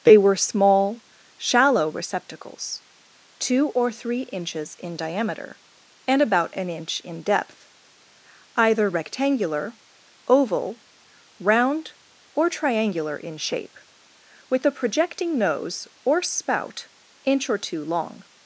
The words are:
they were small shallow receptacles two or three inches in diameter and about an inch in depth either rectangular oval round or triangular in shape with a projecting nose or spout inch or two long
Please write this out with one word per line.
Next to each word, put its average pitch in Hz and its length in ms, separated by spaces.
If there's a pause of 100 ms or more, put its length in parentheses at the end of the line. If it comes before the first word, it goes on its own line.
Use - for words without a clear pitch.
they 214 140
were 196 180
small 196 680 (340)
shallow 240 520
receptacles - 920 (560)
two 262 300
or 240 220
three 240 320
inches 165 560
in 170 180
diameter 170 640 (480)
and 269 140
about 214 340
an 185 140
inch 160 320
in 165 220
depth - 440 (880)
either 226 340
rectangular 202 880 (500)
oval 240 520 (600)
round 247 540 (400)
or 320 160
triangular 208 680
in 160 200
shape - 400 (720)
with 262 160
a 285 60
projecting 311 640
nose 175 500 (160)
or 311 180
spout - 680 (340)
inch 269 260
or 214 80
two 160 280
long 165 400 (200)